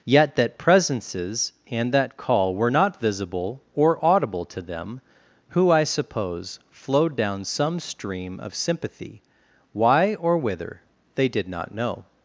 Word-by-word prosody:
Yet 145 +4 +5
that 120 -5 +1
presences 120 - +2 0.2
and 120 +1 -2
that 135 -2 +2
call 95 -7 +1
were 115 +5 +1
not 185 +8 +2
visible 100 +2 -3
or 160 +2 +3
audible 160 - +3
to 95 - -10
them, 90 +8 -10 0.5
who, 180 0 +4
I 155 -1 +6
suppose, 105 - -4
flowed 145 +2 0
down 100 -3 -2
some 150 - -1
stream 95 - -8
of - - -11
sympathy, 170 -1 -5 0.5
why 155 - +4
or 170 -2 +1
whither 110 - -5 0.3
they 135 -1 +3
did 100 -6 -3
not 90 +1 -8
know. 115 -2 -5
120 Hz, 140 wpm, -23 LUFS, 95-155 Hz, 0.5 s, I